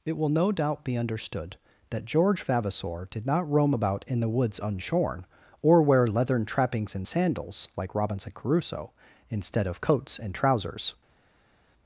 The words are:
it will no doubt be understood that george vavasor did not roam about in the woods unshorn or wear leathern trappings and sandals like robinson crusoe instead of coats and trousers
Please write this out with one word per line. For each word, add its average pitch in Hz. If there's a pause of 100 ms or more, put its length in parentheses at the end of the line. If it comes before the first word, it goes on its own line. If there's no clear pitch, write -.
it 160
will 151
no 165
doubt 151
be 123
understood 110 (340)
that 110
george 180
vavasor 95
did 110
not 151
roam 147
about 104
in 120
the 113
woods 117
unshorn 98 (360)
or 165
wear 135
leathern 117
trappings 117
and 95
sandals -
like 95
robinson 104
crusoe 113 (380)
instead 104
of 87
coats -
and 104
trousers - (920)